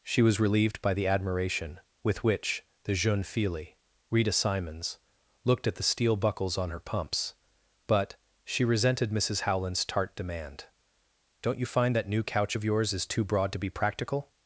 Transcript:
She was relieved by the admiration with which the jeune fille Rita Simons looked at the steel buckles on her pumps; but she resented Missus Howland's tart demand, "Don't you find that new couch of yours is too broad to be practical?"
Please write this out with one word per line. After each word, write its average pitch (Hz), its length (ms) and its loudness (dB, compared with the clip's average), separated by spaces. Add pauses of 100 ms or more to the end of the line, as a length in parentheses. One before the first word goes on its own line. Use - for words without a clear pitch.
She - 180 2
was 110 180 6
relieved 107 420 4
by 98 120 2
the 95 140 0
admiration 92 720 0 (240)
with 107 200 0
which - 420 0 (200)
the 101 100 0
jeune 101 280 2
fille 87 520 -2 (360)
Rita 113 220 4
Simons 85 680 -2 (460)
looked 117 220 2
at 104 80 0
the - 80 -8
steel 113 340 2
buckles 95 400 -2
on 90 140 -2
her 85 80 -8
pumps; - 560 -6 (540)
but 101 260 2 (300)
she - 180 -2
resented 117 480 2
Missus 107 300 -2
Howland's 95 440 -2
tart - 300 -2
demand, 85 520 -8 (760)
"Don't 120 160 -2
you 123 80 -2
find 123 300 2
that 104 100 0
new 110 160 0
couch - 340 -2
of 107 80 -2
yours 107 300 0
is 92 140 -4
too 113 180 0
broad 98 280 0
to 95 60 -6
be 95 120 -4
practical?" 120 600 -4 (140)